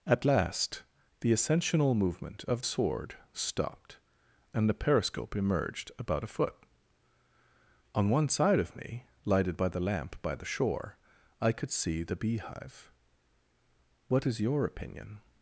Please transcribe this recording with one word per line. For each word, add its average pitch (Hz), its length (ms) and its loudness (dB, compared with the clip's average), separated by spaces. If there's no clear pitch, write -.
At 127 200 2
last 113 580 0
the 117 120 2
ascensional 147 640 2
movement 90 500 -2
of 120 180 -2
Sword - 540 -2
stopped, - 680 -6
and 110 160 2
the 107 60 2
periscope - 600 0
emerged 98 640 -2
about 78 240 -2
a - 60 -10
foot. - 260 -2
On 101 160 4
one 143 180 4
side 170 320 4
of - 160 -4
me, - 300 -10
lighted 95 320 4
by 92 140 2
the 90 100 -2
lamp 90 420 -2
by 76 140 -2
the - 100 -12
shore, - 520 -2
I 113 120 2
could - 200 -4
see 82 320 -2
the 87 120 -4
Beehive. - 760 -6
"What 131 180 2
is 113 140 0
your 123 260 2
opinion?" - 560 -10